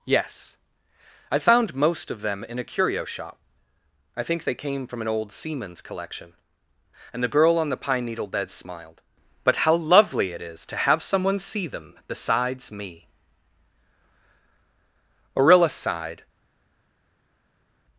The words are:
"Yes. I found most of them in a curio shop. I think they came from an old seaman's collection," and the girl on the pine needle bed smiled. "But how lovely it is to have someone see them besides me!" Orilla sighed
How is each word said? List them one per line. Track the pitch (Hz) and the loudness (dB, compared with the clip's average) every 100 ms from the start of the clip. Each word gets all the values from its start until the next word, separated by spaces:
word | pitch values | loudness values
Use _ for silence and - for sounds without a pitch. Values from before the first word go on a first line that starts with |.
"Yes. | - 127 - - - _ _ _ _ _ - - _ | 2 0 0 -14 -20 _ _ _ _ _ -20 -20 _
I | - | 2
found | - 233 220 | 6 4 4
most | 131 156 165 - | 2 0 0 -8
of | 110 | -4
them | 104 98 | -4 -4
in | 101 120 | -6 -10
a | |
curio | 120 - 180 92 | -6 -2 0 0
shop. | 82 - 82 - _ _ _ _ _ _ _ | -4 -8 -12 -14 _ _ _ _ _ _ _
I | - | -8
think | 120 165 | -4 -4
they | - | -4
came | 120 147 139 131 | -4 -4 -6 -6
from | 117 | -6
an | 110 | -2
old | 110 107 | -2 -4
seaman's | - 156 147 95 87 | -10 -8 -8 -8 -12
collection," | - 92 85 - 87 _ _ _ _ _ _ - - | -12 -10 -10 -12 -16 _ _ _ _ _ _ -20 -12
and | 117 | -4
the | 123 | 0
girl | 147 160 170 | 4 4 4
on | 156 | 0
the | 131 | -4
pine | - 127 | -2 -2
needle | 120 113 104 | -2 -6 -4
bed | 104 95 | -4 -4
smiled. | - 92 87 80 82 _ _ _ _ | -8 -12 -12 -14 -20 _ _ _ _
"But | - - 160 | -2 2 2
how | |
lovely | 170 156 185 185 127 95 | 2 8 6 8 0 -2
it | 85 | -4
is | 85 82 - | -10 -12 -10
to | 110 | -2
have | 139 160 | 2 2
someone | - 190 185 196 | 2 0 2 0
see | - 208 175 | -4 -6 -6
them | 87 78 - - | -8 -12 -20 -10
besides | 117 - 117 127 127 - | -8 0 0 0 -4 -10
me!" | 104 101 82 _ _ _ _ _ _ _ _ _ _ _ _ _ _ _ _ _ _ _ _ _ _ _ | -10 -10 -12 _ _ _ _ _ _ _ _ _ _ _ _ _ _ _ _ _ _ _ _ _ _ _
Orilla | - 143 180 165 | 4 8 8 6
sighed | - - 85 80 85 _ _ _ _ _ _ _ _ _ _ _ _ _ _ _ _ _ | 0 -4 -4 -6 -12 _ _ _ _ _ _ _ _ _ _ _ _ _ _ _ _ _